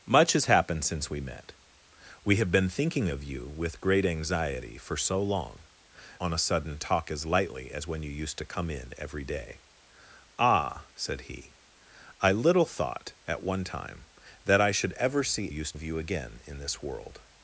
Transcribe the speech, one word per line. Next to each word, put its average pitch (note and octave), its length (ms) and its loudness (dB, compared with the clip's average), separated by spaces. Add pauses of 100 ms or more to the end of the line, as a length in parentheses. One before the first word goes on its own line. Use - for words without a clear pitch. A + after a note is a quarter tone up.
Much D3 280 6
has D3 120 4
happened E2+ 380 4
since D2+ 260 -2
we D2 120 -4
met. B1 320 -12 (680)
We G2+ 140 4
have G2 140 2
been F#2 180 6
thinking C#3 400 0
of C#2 140 -4
you C2+ 320 -8
with E2 260 -4
great F#2+ 240 4
anxiety D#2 720 -2
for - 200 -6
so F#2+ 240 0
long, F#2+ 380 -2 (600)
on F2 140 0
a D#2+ 60 0
sudden D2+ 400 0
talk - 320 0
as D#2 140 -6
lightly D#2+ 460 0
as C#2+ 160 -8
when D#2+ 140 -4
you D2 100 -6
used D2+ 280 -6
to F2+ 60 -6
come E2+ 260 -4
in B1+ 260 -10
every D2 260 -8
day." C#2+ 380 -8 (800)
"Ah!" F2 560 2
said - 260 -6
he, - 320 -14 (680)
"I G2 120 6
little D#3+ 320 6
thought, - 480 -4 (140)
at D2+ 160 -4
one F#2+ 200 0
time, - 440 -8 (380)
that G2 140 8
I G#2 120 6
should F#2+ 220 -2
ever C3 300 0
see G2+ 280 -4
used D2 280 -6
of - 100 -12
you D#2+ 160 -4
again C#2+ 460 -6
in C#2+ 140 -12
this C#2 240 -6
world." B1 400 -8 (220)